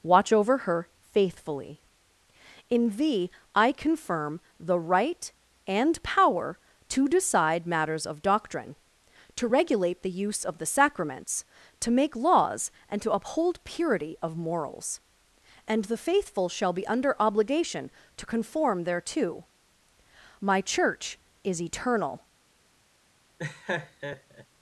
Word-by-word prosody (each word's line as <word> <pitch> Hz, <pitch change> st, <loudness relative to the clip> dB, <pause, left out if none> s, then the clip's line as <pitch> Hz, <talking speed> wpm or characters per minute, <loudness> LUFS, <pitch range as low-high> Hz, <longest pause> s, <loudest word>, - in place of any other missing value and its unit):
Watch 180 Hz, +6 st, +6 dB
over 220 Hz, +6 st, +5 dB
her 170 Hz, -5 st, -2 dB, 0.2 s
faithfully. 160 Hz, -7 st, -1 dB, 0.9 s
In 235 Hz, -1 st, +3 dB
thee 220 Hz, -, +1 dB, 0.2 s
I 215 Hz, +5 st, +6 dB
confirm 185 Hz, -, -2 dB, 0.2 s
the 175 Hz, +1 st, +1 dB
right 185 Hz, -, +1 dB, 0.4 s
and 250 Hz, +12 st, +2 dB
power 390 Hz, -1 st, +3 dB, 0.3 s
to 270 Hz, +1 st, +3 dB
decide 175 Hz, -, +3 dB
matters 160 Hz, -2 st, 0 dB
of 155 Hz, -1 st, -9 dB
doctrine, 200 Hz, +4 st, 0 dB, 0.6 s
to 245 Hz, -, -1 dB
regulate 240 Hz, -, +2 dB
the 190 Hz, -, -3 dB
use 200 Hz, +3 st, -3 dB
of 180 Hz, -2 st, -6 dB
the 160 Hz, -, -8 dB
sacraments, 285 Hz, -, +2 dB, 0.4 s
to 235 Hz, -, +1 dB
make 270 Hz, +2 st, +3 dB
laws 345 Hz, +10 st, +3 dB, 0.2 s
and 205 Hz, 0 st, -4 dB
to 220 Hz, -, -1 dB
uphold 325 Hz, -, -1 dB
purity 215 Hz, -, -2 dB
of 165 Hz, 0 st, -5 dB
morals. 170 Hz, 0 st, -5 dB, 0.7 s
And 220 Hz, -1 st, 0 dB
the 230 Hz, +2 st, -3 dB
faithful 335 Hz, -, 0 dB
shall 180 Hz, 0 st, -1 dB
be 190 Hz, -, -5 dB
under 255 Hz, +6 st, +1 dB
obligation 220 Hz, +10 st, +1 dB, 0.3 s
to -, -, -11 dB
conform 230 Hz, -, -1 dB
thereto. 175 Hz, -, -3 dB, 1.0 s
My 195 Hz, -1 st, +3 dB
Church 355 Hz, -, 0 dB, 0.2 s
is 185 Hz, -4 st, -2 dB
eternal 225 Hz, +6 st, -2 dB
205 Hz, 115 wpm, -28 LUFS, 175-270 Hz, 1.0 s, Watch